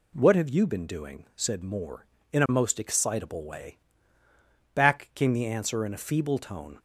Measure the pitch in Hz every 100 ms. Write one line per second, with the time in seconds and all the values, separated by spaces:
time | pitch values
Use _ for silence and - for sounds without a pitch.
0 | _ 151 139 190 151 143 208 95 82 85
1 | 71 67 - - - 98 95 101 80 60
2 | _ _ _ 147 135 127 120 - 104 -
3 | 110 110 107 85 76 76 67 _ _ _
4 | _ _ _ _ _ _ _ - 143 139
5 | - - 135 120 117 110 107 113 107 101
6 | - 151 143 135 - 92 73 71